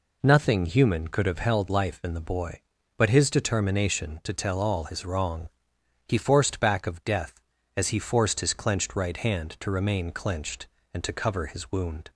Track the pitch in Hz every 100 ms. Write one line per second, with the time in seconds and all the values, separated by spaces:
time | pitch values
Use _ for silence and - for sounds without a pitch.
0 | _ _ 131 147 - 101 85 110 131 82
1 | 80 - 95 85 117 110 95 98 95 -
2 | 90 82 82 90 87 - _ _ _ _
3 | 110 135 139 147 - 113 98 98 101 -
4 | 80 78 - 101 101 92 107 90 85 87
5 | 90 92 92 82 82 _ _ _ _ _
6 | - 117 - 143 135 - 110 98 - 87
7 | - 101 82 _ _ _ _ - 95 107
8 | - 120 107 - 92 - 113 98 - 98
9 | 90 87 117 92 80 - - 95 101 98
10 | 85 - 107 85 - - - _ _ 92
11 | - - 113 95 80 - - 95 87 80
12 | -